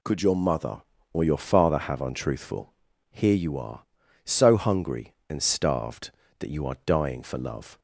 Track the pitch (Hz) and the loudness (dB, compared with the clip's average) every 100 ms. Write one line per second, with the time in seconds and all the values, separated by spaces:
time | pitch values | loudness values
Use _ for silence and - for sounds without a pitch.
0 | - 98 98 92 92 80 60 53 _ _ | -2 0 2 2 0 0 -4 -10 _ _
1 | _ 82 82 73 - 98 85 76 - 67 | _ 0 2 2 4 4 6 2 -4 -6
2 | 65 65 - 65 - 50 - _ _ _ | -6 -4 -4 -4 -6 -10 -10 _ _ _
3 | _ - 107 101 82 69 55 58 _ _ | _ -2 2 2 0 -6 -10 -14 _ _
4 | _ _ - - 123 110 113 95 85 58 | _ _ -2 6 6 6 2 0 -2 -6
5 | - _ _ 76 - - 82 64 57 - | -10 _ _ -2 0 2 0 0 -6 -12
6 | - _ _ _ - 76 67 65 - 80 | -18 _ _ _ -8 -6 -6 -6 0 2
7 | 73 64 - 67 64 55 - - | 2 -6 -8 -8 -8 -10 -16 -20